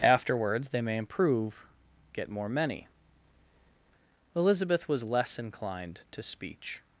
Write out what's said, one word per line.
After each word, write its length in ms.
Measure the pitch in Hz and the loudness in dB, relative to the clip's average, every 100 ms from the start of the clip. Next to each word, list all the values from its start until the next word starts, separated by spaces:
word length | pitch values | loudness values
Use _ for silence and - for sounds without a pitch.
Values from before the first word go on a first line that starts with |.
Afterwards 680 | 113 127 - 123 107 113 135 | 8 6 4 0 2 0 -2
they 120 | 123 | -2
may 160 | 117 110 | 0 -2
improve, 680 | 107 - 175 120 110 - - _ _ _ _ | -2 2 4 4 0 -6 -20 _ _ _ _
get 160 | - - | -8 -6
more 200 | 104 104 | -6 -4
many." 380 | 135 156 92 - _ _ _ _ _ _ _ _ _ _ _ _ _ _ | -2 -2 -6 -14 _ _ _ _ _ _ _ _ _ _ _ _ _ _
Elizabeth 520 | 170 180 190 185 175 - | 0 2 2 2 0 2
was 140 | 139 | -2
less 340 | 113 120 123 - | 2 0 0 -4
inclined 640 | 113 - 101 92 87 82 - | -10 -8 -8 -6 -10 -12 -14
to 120 | - | -12
speech. 580 | - - 90 - - - _ _ | -12 -10 -12 -12 -14 -16 _ _